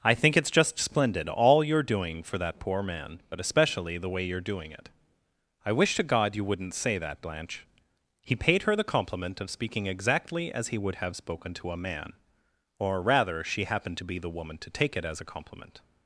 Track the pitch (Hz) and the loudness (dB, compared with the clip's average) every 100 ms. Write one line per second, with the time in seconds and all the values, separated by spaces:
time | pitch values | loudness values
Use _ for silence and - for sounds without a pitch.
0 | 113 117 151 156 143 - 156 - - 156 | 4 6 6 4 4 4 4 0 0 2
1 | 131 90 80 - 120 147 151 156 143 104 | 2 0 -4 4 8 8 6 0 2 0
2 | 85 80 - 95 85 - - 95 98 82 | 0 -6 -6 -2 -2 -4 -4 -2 -2 -6
3 | 71 82 _ - - - 156 - 85 87 | -8 -12 _ -6 2 4 4 2 -4 -4
4 | 90 92 90 90 90 98 78 76 - _ | -2 -2 -2 -2 -4 -6 -6 -14 -20 _
5 | _ _ _ _ _ _ 104 113 - - | _ _ _ _ _ _ 0 2 4 2
6 | 160 120 104 104 101 92 92 - - 98 | 2 4 4 0 0 -2 -2 -4 -2 -2
7 | 80 73 82 78 82 - - _ _ _ | -4 -6 -8 -8 -8 -12 -14 _ _ _
8 | _ _ - 127 - 185 - 208 214 127 | _ _ -4 2 4 4 2 0 2 0
9 | 95 90 90 95 95 - 113 113 98 92 | 0 -4 -4 -6 -8 -6 -6 -4 -4 -2
10 | 101 151 - 170 170 - 113 113 98 92 | 0 0 -2 -6 -4 -6 -4 -2 -2 -2
11 | 90 - - 82 92 85 87 85 92 78 | -6 -6 -8 -8 -8 -8 -6 -6 -6 -6
12 | 76 - _ _ _ _ _ _ 98 95 | -10 -16 _ _ _ _ _ _ 0 2
13 | 92 135 95 82 - - 98 107 - 87 | 4 4 4 -2 -4 -4 0 -2 -2 -8
14 | 90 90 85 82 80 80 - - 147 - | -6 -6 -6 -6 -8 -10 -12 -2 0 0
15 | 82 78 - - - - - - _ _ | -4 -8 -10 -12 -12 -16 -18 -20 _ _